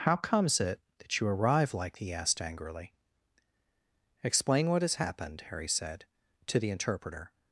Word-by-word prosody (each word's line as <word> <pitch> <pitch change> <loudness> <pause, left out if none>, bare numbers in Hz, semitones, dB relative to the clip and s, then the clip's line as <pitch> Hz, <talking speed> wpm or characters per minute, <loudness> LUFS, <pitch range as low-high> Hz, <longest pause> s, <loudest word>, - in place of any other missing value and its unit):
"How 165 +1 +4
comes 185 -2 +3
it 95 -1 -2 0.2
that - - -2
you 110 - 0
arrive 120 +9 +3
like?" 90 -1 -6
he 95 -4 -9
asked, 85 0 +1
angrily. 80 +1 -10 1.3
"Explain 140 +4 +3
what 175 0 +2
has 170 - +2
happened," 75 0 -6
Harry - - -8
said, - - -1 0.4
to - - +2
the 110 -2 -2
interpreter. 95 -3 -5
105 Hz, 150 wpm, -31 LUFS, -, 1.3 s, How